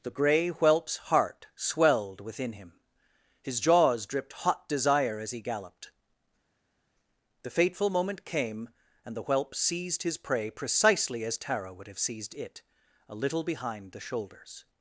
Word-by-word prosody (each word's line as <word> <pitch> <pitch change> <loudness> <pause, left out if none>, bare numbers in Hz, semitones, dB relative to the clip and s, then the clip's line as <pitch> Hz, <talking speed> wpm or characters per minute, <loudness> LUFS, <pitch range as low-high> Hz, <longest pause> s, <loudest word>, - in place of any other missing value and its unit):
The 125 - -7
grey 150 +5 +3
whelp's 160 -1 +3
heart - - +1
swelled 110 -12 +2
within 115 +3 -7
him; 95 -5 -19 0.6
his 125 -3 -2
jaws 155 - +5
dripped 135 +5 -5
hot 180 - -2
desire 140 -5 +2
as 110 0 -5
he 120 -2 -8
galloped. - - -8 1.5
The - - -9
fateful 180 +4 +2
moment 185 +2 -2
came, 115 -7 -4 0.3
and 115 - -10
the - - -7
whelp 135 0 0
seized 175 0 0
his 170 -3 -2
prey 110 -8 -2
precisely 135 - +3
as 115 0 -2
Tara 95 -5 -5
would 90 - -17
have 100 - -13
seized 110 -4 -3
it, - - -11 0.4
a - - -16
little 140 +9 -2
behind 115 - -6
the - - -14
shoulders. - - -9
135 Hz, 150 wpm, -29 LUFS, 110-165 Hz, 1.5 s, jaws